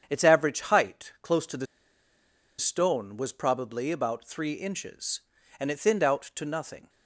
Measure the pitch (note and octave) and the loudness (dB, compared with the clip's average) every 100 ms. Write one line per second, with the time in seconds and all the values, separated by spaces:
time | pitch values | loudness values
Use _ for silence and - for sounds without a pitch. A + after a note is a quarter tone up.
0 | _ C#3+ E3+ D#3+ D3+ - - G#3 G#2 - | _ 4 6 8 4 -4 2 2 2 -6
1 | - _ - E3+ D#3 C3+ C3 _ _ _ | -20 _ 0 0 0 -8 -10 _ _ _
2 | _ _ _ _ _ - - - F3+ C3+ | _ _ _ _ _ -6 -4 0 2 2
3 | G2+ G#2 B2+ - C#3 B2+ A#2+ A2+ C#3 E3 | -4 -6 -6 -2 0 0 -2 -4 -4 -2
4 | A#2+ A#2 - - D3+ D3+ G3 F#3+ - - | -2 -4 -10 -6 -6 -4 -6 -8 -10 -12
5 | - - _ _ _ - C#3 D3 G#3+ G#3+ | -10 -10 _ _ _ -8 -6 0 2 4
6 | D3 - - - D3 D#3 C#3 - _ _ | 2 2 -4 -10 -6 -6 -8 -16 _ _